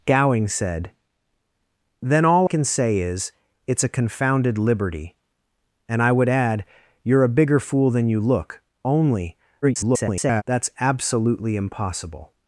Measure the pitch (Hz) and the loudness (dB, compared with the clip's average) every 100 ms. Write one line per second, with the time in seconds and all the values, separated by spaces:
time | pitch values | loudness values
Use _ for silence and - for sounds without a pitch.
0 | - 131 139 117 104 - 98 82 87 _ | 2 2 2 0 -2 -4 -4 -6 -8 _
1 | _ _ _ _ _ _ _ _ _ _ | _ _ _ _ _ _ _ _ _ _
2 | 127 151 160 175 185 160 139 - 117 101 | 0 2 4 4 2 0 -2 0 0 0
3 | 90 92 - _ _ _ - 123 127 - | -2 -4 -8 _ _ _ -4 -2 -2 -2
4 | 117 - 135 135 123 107 110 110 98 82 | -4 -2 0 2 0 0 0 0 -2 -6
5 | 80 _ _ _ _ _ _ _ - 117 | -12 _ _ _ _ _ _ _ -6 0
6 | 120 123 123 131 120 110 - _ _ _ | 2 2 2 2 0 -2 -6 _ _ _
7 | 117 135 127 120 151 143 - 139 135 120 | 0 2 4 2 4 2 0 0 2 2
8 | 113 110 110 113 - - _ _ 131 156 | 2 0 0 0 -2 -16 _ _ -2 2
9 | 156 110 87 - _ _ 143 120 104 127 | 2 0 -4 -12 _ _ -2 0 0 0
10 | 110 95 117 110 - 123 - - 127 135 | 0 -2 0 -2 0 -4 -4 -2 -2 0
11 | - 120 113 120 110 104 98 - 98 87 | -2 0 0 0 -2 -2 -4 -4 -6 -6
12 | 85 78 80 _ | -12 -14 -18 _